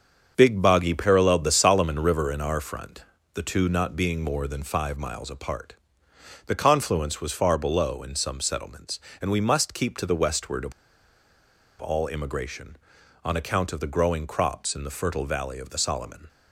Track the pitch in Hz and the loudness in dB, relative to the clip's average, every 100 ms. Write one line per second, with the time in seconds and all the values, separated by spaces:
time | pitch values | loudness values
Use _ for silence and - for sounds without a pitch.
0 | _ _ _ - 127 101 95 90 85 82 | _ _ _ 6 6 8 6 6 4 0
1 | 104 95 92 90 76 - 98 98 82 76 | 6 6 6 4 2 4 6 6 2 0
2 | 82 80 71 73 76 78 - - - - | 0 0 -2 -2 -2 -4 -4 -12 -12 -18
3 | - _ _ - 80 98 90 87 85 76 | -20 _ _ -10 -4 0 2 2 -2 0
4 | 90 82 78 71 69 71 71 80 73 71 | -2 0 -2 -2 -4 -6 -4 -4 -4 -6
5 | 65 55 65 - - 65 - - _ _ | -8 -10 -12 -10 -8 -8 -10 -20 _ _
6 | _ _ - - - 104 139 147 - 87 | _ _ -20 -20 -6 2 4 4 2 -2
7 | 73 - 76 - 92 80 71 85 73 65 | -2 -6 -8 0 2 2 0 0 -2 -4
8 | 67 67 - 67 - 64 50 - - - | -8 -6 -6 -4 -6 -6 -10 -18 -12 -12
9 | - - 95 104 110 151 - - 123 - | -12 -8 -2 0 2 2 0 -2 -4 -4
10 | 90 85 78 76 - 65 67 - _ _ | -2 2 2 0 -6 -8 -8 -14 _ _
11 | _ _ _ _ _ _ _ _ - 78 | _ _ _ _ _ _ _ _ -4 -2
12 | 78 76 71 71 65 - 58 60 _ - | -2 -4 -6 -6 -6 -12 -16 -20 _ -20
13 | - _ 80 82 - 98 92 80 73 82 | -20 _ -4 -4 -2 -2 -2 -4 -4 2
14 | 85 82 78 - 85 - - 76 71 - | 2 0 -4 -2 -2 -2 -8 -6 -8 -4
15 | 90 69 71 73 67 65 65 - - 71 | -4 -4 -4 -4 -6 -8 -10 -4 -4 -4
16 | - - 80 _ _ | -8 -16 -20 _ _